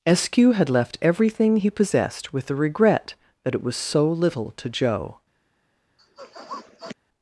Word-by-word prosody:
Eskew 235 +9 +4
had 175 -8 +1
left 125 -2 0
everything 220 +6 +2
he 210 -1 +1
possessed 205 -1 -2
with 135 -2 -6
the 140 - -5
regret 160 +7 +1 0.3
that - - -4
it - - -3
was 125 0 -5
so 150 0 0
little 165 -10 -2
to 125 - -10
Joe. 115 -4 -3
165 Hz, 135 wpm, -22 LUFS, 130-210 Hz, 0.3 s, Eskew